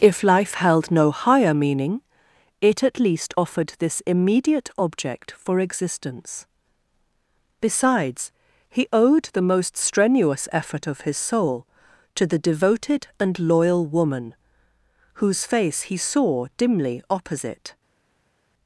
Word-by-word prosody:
If 210 -3 +6
life 190 0 +4
held 165 -3 +3
no 155 -3 +4
higher 245 - +4
meaning, 145 - -1 0.6
it 210 +5 +3
at 260 -1 +1
least 175 -10 0
offered 170 -3 -2
this 165 -2 -2
immediate 235 - +1
object 155 -8 -5
for 185 -1 -2
existence. 175 -7 -6 1.1
Besides 225 - 0 0.4
he 255 +1 -1
owed 250 +8 +4
the 195 - -1
most 185 0 +1
strenuous 205 - +2
effort 155 -1 -4
of 145 -3 -6
his 150 -2 -4
soul 130 - -1 0.5
to 195 - +2
the 170 -1 -1
devoted 195 - 0
and 190 -3 -1
loyal 170 +1 +3
woman 145 -7 -2 0.8
whose 195 -4 0
face 205 -6 -1
he 190 - -3
saw 170 - 0
dimly 165 - -1
opposite. 175 -7 -6
180 Hz, 120 wpm, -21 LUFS, 155-215 Hz, 1.1 s, If